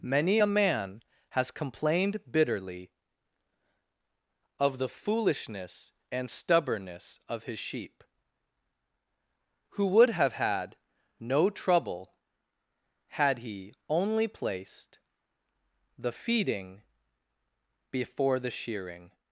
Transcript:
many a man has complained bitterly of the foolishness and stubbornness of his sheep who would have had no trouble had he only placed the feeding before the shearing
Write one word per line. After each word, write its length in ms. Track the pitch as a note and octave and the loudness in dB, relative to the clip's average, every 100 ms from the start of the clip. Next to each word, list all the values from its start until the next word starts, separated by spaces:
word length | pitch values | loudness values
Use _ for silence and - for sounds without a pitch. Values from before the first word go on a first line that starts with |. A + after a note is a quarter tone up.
many 380 | B2 C#3 E3 G#3+ | 2 2 4 4
a 80 | G#3 | 4
man 560 | G3+ G3+ B2 G2 G#2+ _ _ _ | 4 4 2 -2 -10 _ _ _
has 220 | - B2+ | -2 -2
complained 680 | - C#3 - D3+ E3+ G3 G3+ - | -4 -6 0 0 2 0 -2 -2
bitterly 640 | D#3 D3 G#2 F#2 F2+ F#2 _ _ _ _ _ _ _ _ _ _ _ _ _ _ _ _ _ | 2 2 2 -4 -10 -12 _ _ _ _ _ _ _ _ _ _ _ _ _ _ _ _ _
of 200 | C#3 C3 | 0 0
the 100 | C3 | -4
foolishness 1040 | - - A3+ G#3 C#3+ - G#2 F2+ - - _ _ | -2 -2 2 2 0 -4 -8 -8 -12 -16 _ _
and 200 | B2+ B2+ | -6 -4
stubbornness 920 | - - E3+ C#3 A2 F#2+ F2 - - - | -6 2 2 4 -4 -4 -10 -12 -12 -8
of 180 | A#2 - | -8 -6
his 120 | A2 | -8
sheep 460 | - B2+ F#2 _ - _ _ _ _ _ _ _ _ _ _ _ _ _ _ _ _ | -6 -6 -8 _ -20 _ _ _ _ _ _ _ _ _ _ _ _ _ _ _ _
who 180 | - G3 | -2 4
would 240 | G3+ A#3+ | 6 6
have 220 | F3 C#3 | 6 0
had 420 | - A#2 G2 F#2 - _ _ _ _ | 2 0 0 -4 -12 _ _ _ _
no 300 | A#2 C#3 F#3+ | 0 2 2
trouble 640 | - - F3 A2+ F2 F#2+ _ _ _ _ _ _ _ _ _ _ | 0 2 2 2 -8 -12 _ _ _ _ _ _ _ _ _ _
had 320 | - C#3+ B2+ | 0 0 0
he 340 | A#2 G2 F#2+ - - | -6 -10 -12 -20 -2
only 380 | D#3+ G3+ A3 A3 | -2 0 0 -2
placed 720 | - A#2 F#2+ F#2+ - - - _ _ _ _ _ _ _ _ _ - | -2 -4 -2 -6 -16 -18 -20 _ _ _ _ _ _ _ _ _ -6
the 140 | A#2+ | -4
feeding 720 | - - A#3 D3 G#2 F#2+ G2 _ _ _ _ _ _ _ _ _ _ _ | -4 0 0 2 -2 -6 -16 _ _ _ _ _ _ _ _ _ _ _
before 480 | C3 B2 - C3+ C3 | -4 -4 0 2 2
the 140 | B2 | 0
shearing 600 | - - G#2 F#2 F2 F2+ _ _ | -6 -4 -6 -6 -12 -18 _ _